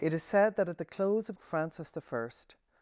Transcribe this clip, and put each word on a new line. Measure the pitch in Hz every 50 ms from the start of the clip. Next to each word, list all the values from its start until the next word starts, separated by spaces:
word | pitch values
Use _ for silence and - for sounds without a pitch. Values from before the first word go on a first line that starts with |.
It | 143 160 160
is | 160 -
said | - - 202 208 220 196
that | - 190
at | 170 170
the | - 165
close | - - - 196 196 208 220 214
of | - 190
Francis | - - - - 156 156 165 - - 156 - -
I. | 160 - - 135 117 117 120 - - - - - _ _ _ _ _